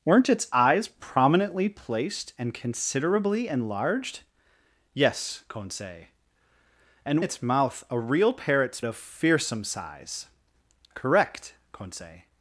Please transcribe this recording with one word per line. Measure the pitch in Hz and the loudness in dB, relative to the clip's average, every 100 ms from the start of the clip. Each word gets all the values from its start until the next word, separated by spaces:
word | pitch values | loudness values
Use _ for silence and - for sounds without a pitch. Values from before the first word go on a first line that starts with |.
"Weren't | 151 214 262 | 6 6 6
its | 247 - | 2 2
eyes | 123 123 175 - | 4 6 4 0
prominently | _ - 135 131 175 202 180 202 | _ -2 4 6 4 2 -2 -4
placed | - - 113 160 - - - | -4 -4 -4 -4 -6 -12 -6
and | 120 | -6
considerably | - 123 117 - 139 160 208 202 214 233 | -4 -6 -4 -4 -2 0 0 0 -2 -2
enlarged?" | 139 113 101 135 240 262 - _ _ _ _ _ _ _ | -2 -2 -2 -2 -2 -6 -14 _ _ _ _ _ _ _
"Yes, | 127 135 - - - _ | 2 2 2 -10 -12 _
Conseil." | 113 95 - 98 85 82 _ _ _ _ _ _ _ _ _ | -12 -10 -10 -12 -14 -20 _ _ _ _ _ _ _ _ _
"And | - 147 | -2 0
its | 180 - | 0 -4
mouth | 123 131 131 - - | 0 2 2 -2 -4
a | 120 | -4
real | 117 147 220 | 0 2 2
parrot's | 247 - 139 127 - | 0 0 2 2 -2
of | 117 | -8
fearsome | 110 - - 160 156 - 113 | -8 -16 0 4 4 2 -6
size?" | 101 - 80 73 - - - _ _ _ _ _ _ | -6 -8 -10 -14 -12 -14 -14 _ _ _ _ _ _
"Correct, | - 131 180 - - - _ _ | -6 2 2 2 -6 -20 _ _
Conseil." | - 95 - 85 85 _ _ | -16 -14 -14 -16 -20 _ _